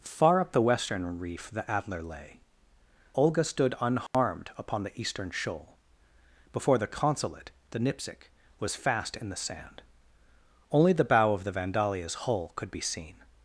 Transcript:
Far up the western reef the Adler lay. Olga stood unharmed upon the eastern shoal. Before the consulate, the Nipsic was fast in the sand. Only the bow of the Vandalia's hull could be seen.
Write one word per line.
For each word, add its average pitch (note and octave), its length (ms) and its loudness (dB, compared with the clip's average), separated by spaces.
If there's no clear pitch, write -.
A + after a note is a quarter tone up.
Far E3+ 380 4
up F3+ 120 -2
the B2 120 4
western F#2 560 0
reef F2 320 -10
the G#2+ 200 -6
Adler G2 320 -4
lay. D2+ 380 -14
Olga D#3+ 320 4
stood C3+ 360 2
unharmed A#2+ 760 0
upon - 280 -4
the - 160 -8
eastern G2 300 -6
shoal. - 480 -8
Before B2+ 260 4
the G#2+ 80 0
consulate, - 680 -2
the A2+ 80 -4
Nipsic - 520 -4
was G#2 160 -4
fast - 440 -2
in G#2+ 100 -8
the F#2 80 -8
sand. - 460 -12
Only E3+ 240 6
the D#3+ 100 4
bow A2 300 6
of F#2 100 -4
the G2 80 -2
Vandalia's F#2+ 600 -2
hull G2 300 -2
could G2 140 -8
be F2 100 -8
seen. - 460 -10